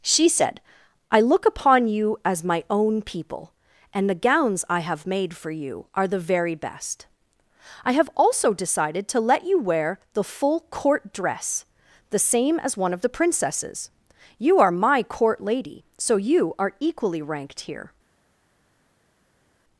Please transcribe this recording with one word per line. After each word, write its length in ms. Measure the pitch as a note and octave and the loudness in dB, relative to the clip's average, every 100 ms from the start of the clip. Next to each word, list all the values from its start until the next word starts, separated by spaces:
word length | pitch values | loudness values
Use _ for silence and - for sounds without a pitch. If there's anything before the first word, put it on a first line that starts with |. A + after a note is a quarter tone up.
She 260 | - - E4 | 0 4 4
said: 340 | - C3 - _ _ _ _ _ | 4 0 -2 _ _ _ _ _
"I 100 | A3 | 2
look 240 | A#3 F#4+ | 4 4
upon 420 | A4+ - C#4 B3+ A#3 | 2 2 4 4 4
you 300 | G#3+ G#3+ - | 0 -2 -2
as 180 | F3+ F3 | -2 -2
my 200 | F3 E3+ - | -2 -2 -2
own 320 | G#3 G#3+ A3 | 0 0 -2
people, 500 | G#3 F3 - - - _ _ _ _ | -4 -10 -8 -12 -14 _ _ _ _
and 160 | G3+ G3 | -2 -2
the 60 | |
gowns 500 | F3 A#3+ D#4 C4 F#3 - | 0 2 2 2 -2 -2
I 120 | F3 | -2
have 260 | E3 D#3 | -2 -6
made 320 | F#3+ F#3+ F#3 E3+ | -4 -4 -4 -6
for 140 | D#3+ | -10
you 340 | D#3+ C#3 F#2 - | -8 -8 -10 -8
are 140 | - F#3+ | -4 -2
the 120 | F#3+ | -2
very 360 | E3 F3+ E3+ | 0 0 0
best. 500 | D#3+ C3+ - - - - _ _ _ _ _ - - | -4 -8 -10 -12 -12 -16 _ _ _ _ _ -20 -6
I 60 | - | 0
have 180 | C4 - - | 2 2 4
also 380 | F#4+ - C4 | 2 4 0
decided 520 | F#3 F3+ - D#3 E3+ G3+ | 0 -2 -2 -2 -4 -2
to 100 | B3 | -2
let 260 | A3+ C#4+ | 2 0
you 140 | F4+ F#4+ | 2 0
wear 400 | F#3+ E3 D#3 F#3+ _ | 2 0 0 -6 _
the 100 | - | -6
full 380 | F#3+ - C#4+ D#4+ _ | -6 -2 0 0 _
Court 420 | - C#4+ D4 G3+ | -2 0 0 -2
dress, 520 | - F3 A#2 - - - _ _ _ _ | -6 -6 -4 -6 -8 -10 _ _ _ _
the 80 | G#3 | 0
same 420 | - A#3 C4+ E4 | 2 2 2 0
as 160 | F3 | -4
one 200 | G#3 F#3 | -2 -2
of 60 | F3+ | -2
the 120 | A#3+ | -4
Princesses. 760 | - E4+ D#4+ C#3+ - - - - _ _ _ - _ | 0 0 0 -4 -4 -8 -12 -14 _ _ _ -20 _
You 200 | C4+ F#4 | 4 6
are 120 | F3+ | 6
my 320 | F3 A3+ C#4 | 4 2 2
Court 360 | G3 - A3+ - | 0 0 2 2
lady, 460 | G3 B3+ F#3 - _ _ | -2 -4 -6 -18 _ _
so 160 | - | 0
you 400 | G#3 G3+ E4+ G#3+ - | 0 2 2 2 -2
are 160 | G3 _ | -4 _
equally 420 | D#4 - G#3+ E3 | -4 -2 -4 -4
ranked 380 | D3+ D3+ C#3 - | -6 -8 -8 -14
here." 340 | - B2 - _ _ _ _ _ _ _ _ _ _ _ _ _ _ _ _ _ _ | -12 -14 -14 _ _ _ _ _ _ _ _ _ _ _ _ _ _ _ _ _ _